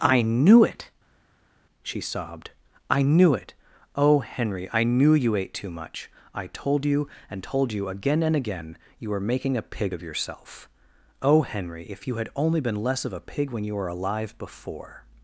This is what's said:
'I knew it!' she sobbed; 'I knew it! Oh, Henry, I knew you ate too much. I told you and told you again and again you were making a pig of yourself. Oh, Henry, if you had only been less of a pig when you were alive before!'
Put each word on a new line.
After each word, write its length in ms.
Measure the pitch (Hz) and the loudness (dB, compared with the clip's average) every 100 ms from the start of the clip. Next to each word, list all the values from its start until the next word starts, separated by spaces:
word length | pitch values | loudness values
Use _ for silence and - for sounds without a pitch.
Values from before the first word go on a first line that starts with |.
'I 200 | 139 131 | 4 2
knew 400 | 113 117 160 233 | 2 4 8 8
it!' 260 | 208 - - _ _ _ _ _ _ _ _ _ | 8 0 -20 _ _ _ _ _ _ _ _ _
she 200 | - 104 | -8 -8
sobbed; 500 | - 98 82 82 - _ _ _ _ | -6 -6 -8 -12 -16 _ _ _ _
'I 120 | 135 | 2
knew 320 | 139 160 180 | 4 6 6
it! 200 | 117 - _ _ _ _ | 4 -4 _ _ _ _
Oh, 240 | - 147 147 | 0 4 4
Henry, 500 | 117 - 113 95 90 | 0 -4 -2 -2 -2
I 100 | 113 | 0
knew 320 | 117 123 147 | 2 4 6
you 220 | 156 120 104 | 6 4 0
ate 160 | 95 | -2
too 180 | - 95 | -8 -10
much. 400 | 85 80 - - - - | -8 -10 -12 -16 -20 -12
I 120 | - 92 | -10 -8
told 380 | - 143 143 | -6 -2 0
you 220 | 143 143 143 - - | 2 0 -2 -10 -12
and 100 | 101 | -10
told 300 | - 135 131 | -4 0 0
you 160 | 107 95 | -2 -4
again 340 | 98 135 156 | -4 0 0
and 140 | 160 | 2
again 420 | 156 110 90 80 80 _ _ | 0 -2 -6 -10 -16 _ _
you 120 | 107 | -6
were 100 | 101 | -4
making 360 | 101 127 135 123 | -2 -2 -2 -4
a 140 | - | -4
pig 240 | - 101 | -6 -4
of 100 | 87 | -4
yourself. 680 | 82 76 - 76 - - - _ _ _ _ _ | -8 -8 -8 -10 -16 -20 -20 _ _ _ _ _
Oh, 220 | 135 156 | 2 2
Henry, 420 | 135 104 87 82 85 | 2 -6 -6 -8 -12
if 160 | 95 - | -10 -6
you 80 | |
had 160 | 113 110 | -6 -6
only 260 | - 160 165 | -2 -2 0
been 220 | 123 104 | -2 -2
less 220 | 117 131 | -2 -4
of 80 | 123 | -6
a 80 | 90 | -8
pig 300 | - - 143 | -8 -6 -4
when 140 | 117 | -4
you 100 | 104 | -4
were 140 | 104 92 | -4 -4
alive 500 | 87 95 107 110 - | -4 -4 -4 -6 -10
before!' 680 | 101 - - 78 - - - - | -14 -12 -12 -10 -12 -18 -20 -20